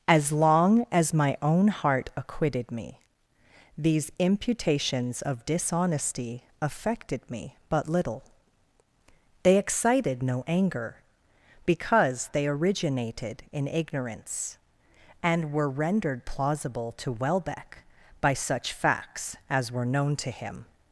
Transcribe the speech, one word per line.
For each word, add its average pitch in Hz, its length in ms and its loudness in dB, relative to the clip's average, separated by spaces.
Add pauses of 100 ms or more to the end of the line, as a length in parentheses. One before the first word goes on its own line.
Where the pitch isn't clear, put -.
As 151 240 6
long 160 600 6
as 165 220 2
my 147 280 2
own 170 280 4
heart 143 480 0
acquitted 127 540 -2
me, 104 280 -10 (760)
these 156 420 2
imputations 156 1000 0
of 135 240 -6
dishonesty 151 1000 -2 (160)
affected 151 680 -4
me 123 260 -10 (140)
but 156 200 0
little. 156 340 -2 (1200)
They 185 140 6
excited 202 680 0
no 127 240 -2
anger, 165 500 -2 (680)
because 165 680 2
they 143 140 0
originated 139 960 -2 (100)
in 139 140 -2
ignorance, 135 920 -6 (680)
and 165 300 0
were 147 160 2
rendered 151 560 -2
plausible 131 720 -4
to 135 160 -6
Welbeck 147 680 -4 (420)
by 143 120 4
such - 400 -4
facts - 640 -2 (120)
as 127 220 0
were 123 140 -2
known 143 320 0
to 127 140 -6
him. 113 340 -12 (260)